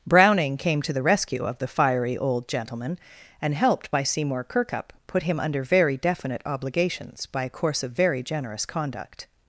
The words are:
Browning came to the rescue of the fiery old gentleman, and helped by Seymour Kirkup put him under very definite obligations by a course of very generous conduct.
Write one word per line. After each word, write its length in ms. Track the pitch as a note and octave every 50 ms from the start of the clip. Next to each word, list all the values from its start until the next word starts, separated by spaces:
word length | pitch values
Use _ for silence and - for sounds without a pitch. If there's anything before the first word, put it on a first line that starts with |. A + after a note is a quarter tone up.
| _
Browning 500 | - E3 F3+ F#3 G#3 G#3 F#3+ D3+ C3+ C#3
came 240 | C#3 - F3 D#3 D3
to 120 | - - C#3+
the 100 | C3 C3
rescue 420 | D#3 G3+ F#3+ - - C#3+ B2+ A#2+
of 140 | G#2 B2 _
the 80 | C3
fiery 500 | - - - D3 C3+ B2+ B2 A#2+ B2 B2+
old 300 | - B2+ C#3 B2+ B2 B2
gentleman, 500 | - - B2 A2+ A2+ B2 A#2 A#2+ C3+ F3+ - - - - - - - _ _
and 140 | - D3 D3
helped 360 | D3 A3+ A#3+ F#3+ - - -
by 140 | - C#3 C#3
Seymour 400 | - - D#3 D3+ C#3+ C3 B2+ B2+
Kirkup 480 | _ - A#3+ A#3+ - - A2+ - - - _ _
put 160 | - - F#3 D#3+
him 160 | E3+ E3+ D3+
under 240 | - D#3 C#3+ C#3 C3
very 340 | B2+ F3+ F#3 E3+ D3 C3+
definite 440 | C3 - F3 F3+ - - C3+ B2+ A#2 -
obligations 800 | - C#3+ C3 C3+ C3+ - E3+ F3 F3 - - - - - - -
by 180 | - - C3+ C3
a 60 | B2+
course 340 | - - - D#3 C#3+ - -
of 80 | B2+
very 320 | A#2+ F3 F#3 F3+ D3 B2+ B2
generous 420 | - D#3 D3+ C3 A2+ G#2+ A2 -
conduct. 640 | - - E3 D3+ C#3 A#2 G#2 - _ - - - _ _ _ _